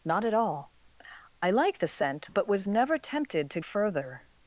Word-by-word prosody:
"Not 165 +7 0
at 225 - 0
all. 225 0 0 0.7
I 180 - +4
like 300 - +3
the 170 - 0
scent, 140 -1 +1
but 200 - +1
was 200 -1 +1
never 245 +10 +3
tempted 255 - -3
to 170 - -3
further." 155 -9 -3
200 Hz, 175 wpm, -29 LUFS, 160-230 Hz, 0.7 s, I